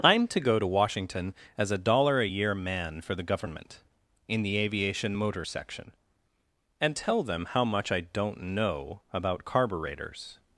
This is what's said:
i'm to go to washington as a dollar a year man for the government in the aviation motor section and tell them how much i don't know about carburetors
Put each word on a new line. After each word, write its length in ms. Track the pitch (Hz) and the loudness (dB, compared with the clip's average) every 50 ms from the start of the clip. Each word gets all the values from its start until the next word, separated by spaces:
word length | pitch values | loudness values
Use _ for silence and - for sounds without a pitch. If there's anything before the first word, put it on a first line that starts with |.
| - | 8
i'm 240 | 165 208 233 240 233 | 8 6 6 4 2
to 100 | - 190 | 0 0
go 180 | 139 123 110 | 4 4 4
to 80 | 110 104 | 4 2
washington 680 | 90 92 98 104 104 - 104 95 87 - 95 90 95 - - - - _ - | 2 4 4 2 2 2 -4 -6 -4 -4 -4 -4 -4 -6 -10 -20 -14 _ -2
as 100 | 104 98 | 0 0
a 80 | 104 | 0
dollar 440 | 95 92 113 113 131 143 143 139 131 | 0 4 4 4 6 6 4 4 2
a 60 | 113 | 2
year 300 | 98 92 98 104 107 101 | 0 0 0 0 0 0
man 460 | 98 90 92 92 90 87 80 78 82 | -2 -2 -4 -4 -4 -4 -6 -6 -8
for 160 | - - 98 | -6 -6 -6
the 60 | 90 85 | -4 0
government 580 | 82 98 - - 82 78 73 - - - - _ _ _ _ _ _ _ _ _ - | -2 -2 -2 -2 -8 -8 -12 -14 -16 -20 -20 _ _ _ _ _ _ _ _ _ -4
in 140 | 110 110 | -2 0
the 140 | 107 98 101 | 0 2 2
aviation 600 | 104 107 104 107 104 98 98 95 - - 107 101 | 2 0 0 0 0 0 0 0 -2 -4 -2 -2
motor 320 | 101 107 107 101 95 80 | 0 -2 -2 -2 -4 -8
section 480 | - - - - - - - - - _ _ _ _ _ _ _ _ _ _ _ _ _ _ _ _ _ _ | -6 -8 -10 -10 -10 -14 -16 -16 -18 _ _ _ _ _ _ _ _ _ _ _ _ _ _ _ _ _ _
and 160 | 151 156 151 | -2 0 0
tell 260 | - - - 226 233 | -2 -2 0 0 0
them 240 | 160 110 87 85 87 - | 0 0 -2 -2 -2 0
how 140 | - 127 123 | 2 2 4
much 280 | 117 104 101 104 - | 4 2 0 0 0
i 80 | 98 90 | -2 -2
don't 420 | 85 - - 104 101 107 - - | -2 -2 -2 -2 -2 -2 -4 -6
know 600 | 90 90 95 104 110 101 80 71 69 - - - _ _ | -8 -4 -2 0 0 0 -2 -2 -6 -10 -12 -14 _ _
about 320 | - 92 90 95 90 - - | -6 -2 -2 -2 -2 -2 -6
carburetors 960 | - - 131 127 110 95 82 78 69 73 - - - - - - - - _ _ _ _ | 0 2 2 2 2 -2 -4 -6 -6 -6 -8 -10 -12 -12 -14 -18 -18 -20 _ _ _ _